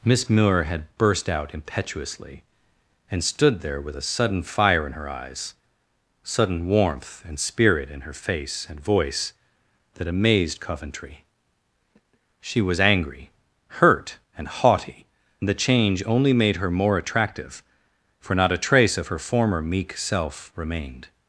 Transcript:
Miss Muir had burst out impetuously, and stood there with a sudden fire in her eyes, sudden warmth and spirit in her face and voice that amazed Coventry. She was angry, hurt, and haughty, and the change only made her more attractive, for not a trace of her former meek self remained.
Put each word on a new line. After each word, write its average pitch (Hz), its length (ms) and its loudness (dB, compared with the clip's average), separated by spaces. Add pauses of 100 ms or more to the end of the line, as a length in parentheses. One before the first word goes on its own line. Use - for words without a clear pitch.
Miss 120 280 2
Muir 104 320 4
had 78 240 -6 (100)
burst 104 320 2
out 76 240 -4
impetuously, - 880 -10 (680)
and 87 120 -2
stood 127 380 2
there 71 180 -6
with 73 160 -10
a 71 120 -8
sudden 110 340 -2
fire 87 460 2
in 71 60 -10
her 76 140 -10
eyes, 65 460 -12 (720)
sudden 90 440 0
warmth 92 560 0
and 78 160 -12
spirit 80 520 2
in 69 100 -12
her 73 120 -14
face 76 540 -6
and 76 140 -14
voice 85 520 -2 (600)
that 87 120 -6
amazed 92 520 2
Coventry. 76 680 -10 (1120)
She - 220 -2
was 92 180 0
angry, 90 500 2 (380)
hurt, - 500 2 (180)
and 113 120 -8
haughty, - 580 0 (340)
and 98 80 -2
the 101 60 0
change 104 540 2
only 131 260 2
made 107 220 4
her 90 160 -4
more 95 260 2
attractive, - 640 -4 (580)
for - 140 -4
not 92 180 4
a 90 60 0
trace 123 400 4
of 85 120 -6
her 85 100 -6
former 107 440 0
meek 87 360 -4
self - 580 -4
remained. 78 540 -8 (180)